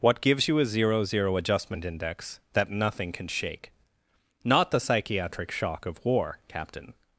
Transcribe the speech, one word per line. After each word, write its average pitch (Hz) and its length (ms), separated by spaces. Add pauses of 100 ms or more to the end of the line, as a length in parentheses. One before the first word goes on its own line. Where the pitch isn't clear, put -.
What 117 220
gives 135 260
you 156 120
a 143 40
zero 110 400
zero 98 320
adjustment 92 480
index 82 560 (140)
that 101 160
nothing 101 420
can 90 160
shake? - 460 (720)
Not 147 260
the 131 80
psychiatric 98 720
shock 82 340
of 87 200
war, 110 420
Captain. - 460 (240)